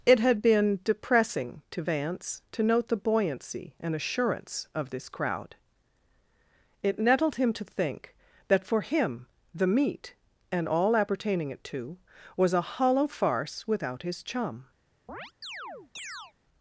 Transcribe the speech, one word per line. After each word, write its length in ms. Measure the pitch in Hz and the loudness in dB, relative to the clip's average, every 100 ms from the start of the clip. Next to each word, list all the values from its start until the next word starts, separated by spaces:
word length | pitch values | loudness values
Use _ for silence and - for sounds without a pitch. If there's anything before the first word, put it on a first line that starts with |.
It 140 | - 247 | 8 6
had 220 | 247 220 | 6 4
been 380 | 226 214 208 196 | 4 6 4 2
depressing 760 | - 208 - 240 220 - 123 - _ | 0 -2 2 2 4 -2 -6 -10 _
to 140 | - | -8
Vance 600 | 160 151 147 180 - - _ | -4 -2 -2 -6 -10 -14 _
to 120 | - | 0
note 240 | 220 233 233 | 2 2 2
the 80 | 220 | -2
buoyancy 800 | 226 220 190 123 - - - _ | 2 2 2 -4 -8 -10 -10 _
and 140 | 165 | -4
assurance 760 | 156 - - 240 127 - - - | -2 -2 0 0 0 -4 -10 -6
of 180 | 156 131 | -6 -6
this 180 | 127 - | -8 -10
crowd. 460 | - 139 92 - - _ _ _ _ _ _ _ _ _ _ _ _ | -4 -4 -4 -8 -18 _ _ _ _ _ _ _ _ _ _ _ _
It 160 | 202 196 | -4 2
nettled 380 | 220 262 320 240 | 2 4 2 2
him 160 | 247 | 0
to 120 | 220 196 | 0 -6
think 500 | - 160 - - _ _ _ _ | -2 -2 -4 -14 _ _ _ _
that 160 | 190 | 0
for 160 | 190 220 | 2 -2
him 460 | - 320 190 120 123 _ _ | 0 0 0 -4 -14 _ _
the 140 | 165 185 | 0 2
meet, 460 | 233 277 - - _ _ _ _ | 4 2 -2 -14 _ _ _ _
and 160 | 180 165 | -2 0
all 280 | 160 196 226 | 2 4 2
appertaining 540 | 202 196 214 185 147 | 2 -2 0 -2 -2
it 140 | - - | -8 -8
to, 320 | 139 120 180 _ - - - | -8 -8 -12 _ -20 -12 2
was 160 | 185 | 4
a 80 | 180 | 4
hollow 460 | 165 - 254 262 285 | 0 0 2 4 0
farce 600 | - 175 120 151 - - | 0 0 0 -4 -8 -4
without 340 | 214 135 127 | -4 -4 -6
his 220 | - - | -8 -8
chum. 420 | - 254 202 117 131 _ _ _ - 381 - _ - 679 784 571 320 - - - - _ _ _ | -8 -6 -6 -8 -16 _ _ _ -18 -16 -16 _ -16 -12 -12 -14 -16 -16 -12 -14 -14 _ _ _